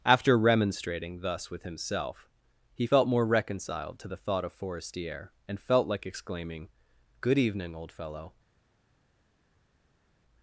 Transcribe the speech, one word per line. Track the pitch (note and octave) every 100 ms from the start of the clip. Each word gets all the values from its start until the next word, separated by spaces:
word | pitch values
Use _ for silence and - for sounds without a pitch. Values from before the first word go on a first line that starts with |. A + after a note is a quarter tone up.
After | - B2+ -
remonstrating | A#2+ A2+ A2+ G#2 F#2+ - E2+ E2+ F2+
thus | F#2 E2+ -
with | E2+
himself, | F2+ D#2+ - G2 C#2 - - _ _ _ _
he | -
felt | A#2+ C#3 A#2+
more | B2 A2+
reconciled | A2+ - G2 - D#2+ D#2 -
to | F#2+
the | F#2
thought | - F#2+
of | F2
Forestier, | _ G2 E2+ - F#2+ E2+ C#2+ F2+ _ -
and | G2+
felt | - B2+ E2+
like | G2+ -
exclaiming: | - - F2 E2+ D#2+ D#2+ _ _ _ _ _
"Good | A#2+ C#3+
evening, | A#2 G2 F2
old | D#2+ E2
fellow!" | - D#2+ D#2 D#2+ _ _ _ _ _ _ _ _ _ _ _ _ _ _ _ _ _ _ _ _ _